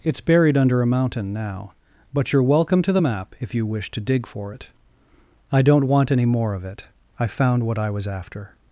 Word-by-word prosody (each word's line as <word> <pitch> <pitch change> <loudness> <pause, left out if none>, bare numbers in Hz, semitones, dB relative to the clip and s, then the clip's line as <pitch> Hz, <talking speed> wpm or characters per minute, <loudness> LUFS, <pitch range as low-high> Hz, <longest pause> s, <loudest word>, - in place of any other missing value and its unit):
"It's 160 - -2
buried 165 -3 +4
under 130 -2 +3
a 120 - +1
mountain 125 -5 -1
now, 100 -3 -8 0.4
but 140 -1 -2
you're 140 - +5
welcome 160 +7 +3
to 195 +2 0
the 190 - +3
map 115 - -2
if 125 - -9
you 115 -2 -1
wish 105 -2 -6
to - - -6
dig 125 +2 -2
for 100 -4 -11
it. - - -16 0.8
I 135 - +4
don't 145 0 +5
want 140 0 +2
any 125 -3 +2
more 115 -3 0
of 95 -1 -8
it. 95 +1 -12 0.4
I 120 - 0
found 125 +2 0
what 115 0 -3
I 110 -1 -2
was 105 0 -6
after." 100 +1 -11
120 Hz, 220 wpm, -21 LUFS, 105-140 Hz, 0.8 s, you're